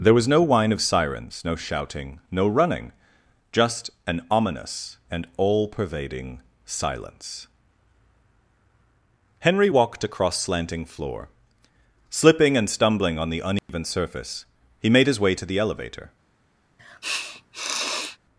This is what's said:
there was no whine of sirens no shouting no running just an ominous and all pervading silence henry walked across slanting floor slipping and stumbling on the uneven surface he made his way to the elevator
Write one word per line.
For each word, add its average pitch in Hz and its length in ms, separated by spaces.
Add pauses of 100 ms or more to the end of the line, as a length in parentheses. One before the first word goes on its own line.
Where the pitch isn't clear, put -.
there 110 140
was 120 120
no 147 140
whine 117 300
of 101 100
sirens 67 640
no 82 100
shouting 71 640 (100)
no 95 160
running 104 440 (600)
just 117 400 (160)
an 85 240
ominous 98 680 (140)
and 85 160 (100)
all 104 300
pervading 67 720 (260)
silence - 840 (1900)
henry 196 280
walked 123 380
across 92 340
slanting 85 460
floor 64 460 (800)
slipping 151 480
and 104 100
stumbling 98 480
on 82 140
the 82 100
uneven 92 440
surface - 600 (340)
he 110 120
made 127 160
his 127 120
way 98 160
to 90 120
the 95 100
elevator 76 540 (2250)